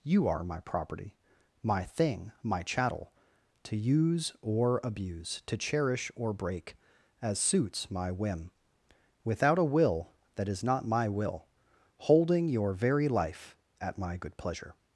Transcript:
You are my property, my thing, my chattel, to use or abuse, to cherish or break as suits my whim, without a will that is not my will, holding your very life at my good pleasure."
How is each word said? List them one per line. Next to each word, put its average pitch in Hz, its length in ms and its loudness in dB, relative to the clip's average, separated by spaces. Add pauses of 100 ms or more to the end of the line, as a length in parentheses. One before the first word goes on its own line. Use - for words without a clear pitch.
You 165 240 2
are 82 160 0
my 87 160 -6
property, - 560 -6 (460)
my 101 220 0
thing, 107 480 -2 (100)
my 92 220 -2
chattel, - 480 -2 (520)
to - 140 -6
use 156 640 2
or 120 420 2
abuse, 92 640 -6
to 113 120 -4
cherish 135 580 -2
or 113 180 -2
break 92 420 -6 (460)
as 107 180 -2
suits - 520 0
my 90 200 -2
whim, 90 400 -4 (720)
without 143 360 4
a 180 40 4
will 135 460 4 (260)
that 101 140 -2
is 95 140 -4
not 131 240 0
my 113 200 2
will, 101 380 -4 (520)
holding 170 500 6
your 107 260 2
very 131 340 2
life 92 480 -2 (240)
at - 180 -6
my 90 200 -4
good - 200 -10
pleasure." - 360 -8 (220)